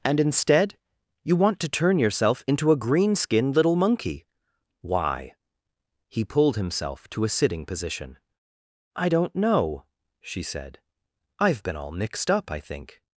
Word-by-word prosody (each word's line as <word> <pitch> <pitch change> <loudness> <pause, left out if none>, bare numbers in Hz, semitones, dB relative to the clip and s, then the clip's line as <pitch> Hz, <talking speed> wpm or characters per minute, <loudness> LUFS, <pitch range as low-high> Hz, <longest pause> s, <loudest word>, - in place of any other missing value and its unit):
And 145 +2 +1
instead 150 +5 +3 0.5
you 175 - +2
want 200 +1 +3
to 165 - -3
turn 175 +6 +2
yourself 110 +1 +2
into 145 +3 +2
a 155 - +6
green 160 - +2
skinned 135 - +1
little 165 +2 +5
monkey! 190 - 0 0.6
Why?" - - -3 0.7
He 110 - -4
pulled 145 +4 +2
himself 90 -4 -5
to 110 - -2
a - - 0
sitting 85 -6 0
position. 65 - -7 0.8
"I 180 - 0
don't 170 +1 +1
know," 190 - +1 0.4
she - - -8
said. - - -9 0.6
"I've 180 - +2
been 90 -4 -5
all 70 0 -10
mixed 105 - -3
up, 205 0 0
I 75 - -6
think." 70 -2 -14
145 Hz, 150 wpm, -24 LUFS, -, 0.8 s, a